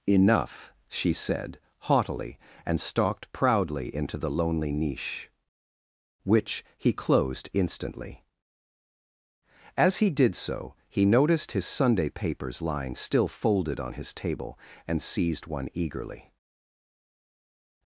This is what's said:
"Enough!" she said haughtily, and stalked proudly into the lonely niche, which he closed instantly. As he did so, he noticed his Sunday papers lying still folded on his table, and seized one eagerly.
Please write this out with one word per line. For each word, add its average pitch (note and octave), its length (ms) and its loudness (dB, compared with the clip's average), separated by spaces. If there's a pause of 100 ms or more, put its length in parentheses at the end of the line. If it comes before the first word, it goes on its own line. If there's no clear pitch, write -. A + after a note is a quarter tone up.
"Enough!" G2 640 4 (140)
she - 260 -2
said - 460 -4 (220)
haughtily, B1 580 -2 (260)
and E2+ 160 0
stalked - 500 -2
proudly E2+ 640 0
into D2+ 240 -4
the D2 140 -2
lonely D#2+ 400 0
niche, D2 580 -4 (960)
which G#2+ 400 2 (120)
he - 160 2
closed D2+ 640 0
instantly. - 720 -4 (1500)
As E3 200 4
he G#3+ 120 4
did C3+ 260 4
so, - 400 -6 (140)
he G2 160 4
noticed D3 480 4
his F#2+ 120 0
Sunday G#2+ 440 2
papers D2 520 -4
lying D2 340 -4
still A#2 320 0
folded E2 520 0
on B1+ 140 -6
his C#2 200 -8
table, C#2 440 -6 (300)
and E2 160 -2
seized E2+ 440 -2
one C#2+ 260 -6
eagerly. A#1 580 -6 (1600)